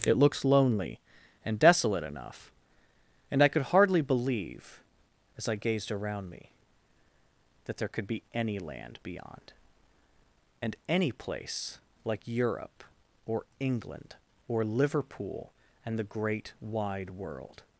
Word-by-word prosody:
It -, -, +5 dB
looks 145 Hz, +1 st, +5 dB
lonely 130 Hz, -9 st, +4 dB, 0.5 s
and 110 Hz, -1 st, -2 dB
desolate 120 Hz, -, +7 dB
enough, 70 Hz, -4 st, -11 dB, 0.8 s
and 140 Hz, -, +7 dB
I -, -, +11 dB
could 145 Hz, +1 st, +1 dB
hardly 185 Hz, +4 st, +6 dB
believe, 125 Hz, -, -2 dB, 0.6 s
as -, -, -5 dB
I 110 Hz, -, +1 dB
gazed 110 Hz, 0 st, -2 dB
around 105 Hz, -2 st, -4 dB
me, 85 Hz, -, -17 dB, 1.2 s
that -, -, -6 dB
there -, -, -2 dB
could -, -, -6 dB
be 110 Hz, 0 st, -4 dB
any 110 Hz, -3 st, -1 dB
land 75 Hz, -8 st, -11 dB
beyond, -, -, -13 dB, 1.1 s
and 115 Hz, -2 st, -3 dB
any 175 Hz, -3 st, +3 dB
place -, -, -6 dB, 0.3 s
like 110 Hz, -2 st, -2 dB
Europe 120 Hz, 0 st, -2 dB, 0.4 s
or 115 Hz, 0 st, -3 dB, 0.2 s
England 130 Hz, -5 st, -4 dB, 0.3 s
or 115 Hz, -1 st, 0 dB
Liverpool 135 Hz, +6 st, -2 dB, 0.3 s
and 115 Hz, -1 st, -3 dB
the -, -, 0 dB
great 110 Hz, +1 st, -4 dB
wide 100 Hz, -3 st, -4 dB
world. 95 Hz, +1 st, -11 dB
115 Hz, 125 wpm, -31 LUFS, 105-135 Hz, 1.2 s, I